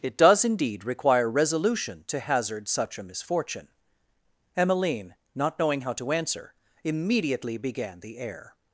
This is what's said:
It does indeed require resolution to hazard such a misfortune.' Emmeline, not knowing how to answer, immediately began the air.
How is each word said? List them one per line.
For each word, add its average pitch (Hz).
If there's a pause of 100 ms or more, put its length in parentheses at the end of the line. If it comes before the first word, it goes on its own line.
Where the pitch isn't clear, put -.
It -
does 190
indeed 147
require 123
resolution 156
to 143
hazard 110
such -
a 107
misfortune.' 95 (920)
Emmeline, 180 (200)
not 147
knowing 147
how 127
to 127
answer, 160 (300)
immediately 156
began 107
the 110
air. 107 (180)